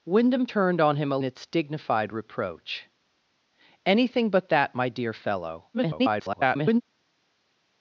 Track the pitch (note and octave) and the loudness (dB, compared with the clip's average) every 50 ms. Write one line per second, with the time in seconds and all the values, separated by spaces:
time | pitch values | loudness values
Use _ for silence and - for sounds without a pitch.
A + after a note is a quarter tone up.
0 | _ E3 F3+ A3 A#3+ B3 B3+ B3+ B3+ - - G#3+ F#3+ F3+ F3+ E3 D#3 D3+ D3 D3 | _ 2 2 4 4 4 4 2 0 0 0 0 2 2 4 4 2 2 2 2
1 | D#3 C#3 C#3 C3+ C3+ C3 _ - - _ - E3+ D#3 C#3 D#3 D3+ - - B2 A2 | 0 0 0 0 -2 -4 _ -10 -18 _ -2 -2 -2 -2 -8 -8 -4 -2 0 0
2 | G#2+ G2+ G#2+ A2+ G#2 - - - G#2+ F#2 E2 - _ - - - - _ _ _ | -2 -2 -6 -10 -10 -8 -6 -6 -6 -6 -8 -12 _ -12 -12 -12 -12 _ _ _
3 | _ _ _ _ _ _ _ _ _ _ _ _ _ _ _ _ _ F3 G3 A3+ | _ _ _ _ _ _ _ _ _ _ _ _ _ _ _ _ _ 2 2 2
4 | B3+ A3+ - B3+ A#3 G#3+ F#3 F#3 F3+ - E3 D3 C#3 - - B2+ B2+ B2+ A2+ B2+ | 2 0 0 -2 0 2 0 0 2 2 2 2 2 0 0 -2 -4 -2 -2 -4
5 | A#2+ A2+ A2 - - A2+ G2+ F#2+ E2+ E2 D#2+ E2+ - _ - A#3 B3+ C4+ F#3 D#2 | -6 -6 -6 -4 -4 -4 -4 -2 -4 -8 -10 -12 -14 _ -4 -4 -2 -2 -2 0
6 | B3+ A2 G#2+ G#2+ - - G2+ - C3+ C3 B2+ C#3 D#3 G#3+ A3+ A#3+ _ _ _ _ | 0 0 0 -2 -4 -6 -4 0 0 0 0 0 0 0 0 0 _ _ _ _
7 | _ _ _ _ _ _ _ _ _ _ _ _ _ _ _ _ | _ _ _ _ _ _ _ _ _ _ _ _ _ _ _ _